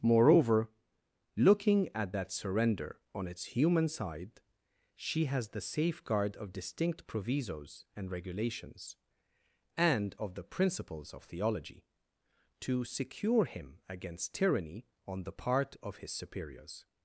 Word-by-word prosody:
Moreover, 115 -1 +7 0.6
looking 200 -1 +6
at 105 -3 -3
that 95 -2 -3
surrender 105 +2 0
on 95 -2 -4
its 90 +5 -9
human 160 +4 +5
side, 95 - -7 0.5
she 160 0 -1
has 130 -5 -2
the - - -6
safeguard 110 -11 -1
of 105 -4 -9
distinct 165 - -3
provisos 110 - -4
and 95 -3 -7
regulations, 95 +6 -5 0.8
and 135 - +3
of 105 -4 -5
the - - -9
principles 180 - -2
of - - -14
theology, 105 +5 -4 0.7
to 125 -1 -1
secure 205 - +1
him 70 - -11
against 90 -2 -6
tyranny 110 - 0 0.2
on 95 -1 -6
the 95 - -8
part 135 +5 0
of - - -8
his - - -9
superiors. - - -8
110 Hz, 125 wpm, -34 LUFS, 95-150 Hz, 0.8 s, Moreover